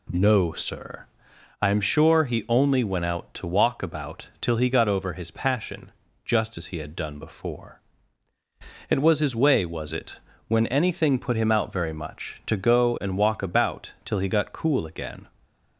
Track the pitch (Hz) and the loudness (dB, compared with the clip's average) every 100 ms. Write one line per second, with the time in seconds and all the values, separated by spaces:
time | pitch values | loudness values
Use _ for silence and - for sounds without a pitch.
0 | - 87 101 107 87 76 - 73 - - | -4 2 4 6 4 -2 -4 -6 -10 -14
1 | - _ _ - - _ 98 104 - - | -16 _ _ -20 -20 _ 2 2 2 4
2 | 156 160 135 120 - 120 143 131 110 92 | 4 4 2 -2 2 2 4 2 2 0
3 | 85 87 - - 90 92 117 117 87 78 | 0 -2 -6 -8 -2 2 2 0 -6 -6
4 | 73 - - _ - 117 127 123 107 98 | -8 -12 -16 _ -2 2 2 4 2 2
5 | 90 82 85 - 135 123 - 98 98 _ | -2 -6 -8 -4 -2 -2 -8 -12 -14 _
6 | _ _ - 113 110 - - 82 76 80 | _ _ 0 0 0 -8 -6 -6 -8 -6
7 | 78 73 - - 87 76 - - _ _ | -6 -6 -14 -8 -8 -8 -12 -20 _ _
8 | _ _ _ _ _ _ - - - 135 | _ _ _ _ _ _ -20 -20 -2 2
9 | 151 143 147 113 143 127 85 82 76 80 | 4 2 0 2 4 4 0 -4 -4 -6
10 | - - _ _ _ 113 113 139 180 175 | -8 -14 _ _ _ 0 2 2 0 2
11 | 151 131 - 113 110 107 87 92 82 78 | 0 2 0 0 2 0 0 -2 -4 -4
12 | 76 - - - - 104 117 120 120 120 | -8 -10 -14 -12 -4 0 4 4 2 0
13 | 98 95 104 107 92 113 107 - - - | -2 2 2 2 0 0 0 -4 -14 -16
14 | - 101 95 107 - - 160 131 80 - | -4 -2 2 0 -2 -4 0 0 -2 -8
15 | 64 - 95 _ _ _ _ | -10 -10 -16 _ _ _ _